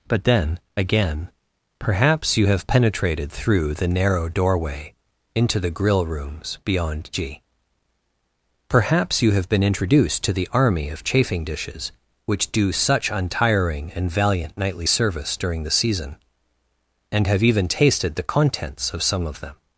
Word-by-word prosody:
But 115 -5 -1
then, 90 -9 +2 0.2
again, 95 -5 -1 0.5
perhaps 145 +11 +2
you 105 -2 +4
have 95 -2 0
penetrated 95 - +1
through 85 -10 -1
the 90 - -3
narrow 90 -1 0
doorway 80 -5 -2 0.4
into 115 -1 +1
the 90 -3 -3
grill 95 +1 +1
rooms 75 0 -8
beyond; 85 -6 -3
g - - -6 1.3
perhaps - - +2
you 110 - +4
have 95 -3 0
been 105 -3 +2
introduced 115 +8 +3
to 100 - +1
the 95 -2 -3
army 110 - +1
of 80 -1 -11
chafing 95 - +1
dishes 80 -1 -7 0.3
which - - -1
do 105 -4 +1
such 140 +6 +3
untiring 90 -5 -1
and 90 0 -4
valiant 95 -3 -1
nightly 95 -4 -4
service 85 -6 +2
during 85 -4 -4
the 75 - -8
season, 90 - +1 0.9
and 105 -1 +1
have 100 0 +1
even 110 -6 +3
tasted 105 - +2
the - - -4
contents 145 -2 -1
of - - -4
some 90 -3 +2
of 75 - -9
them. - - -13
95 Hz, 150 wpm, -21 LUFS, 80-105 Hz, 1.3 s, you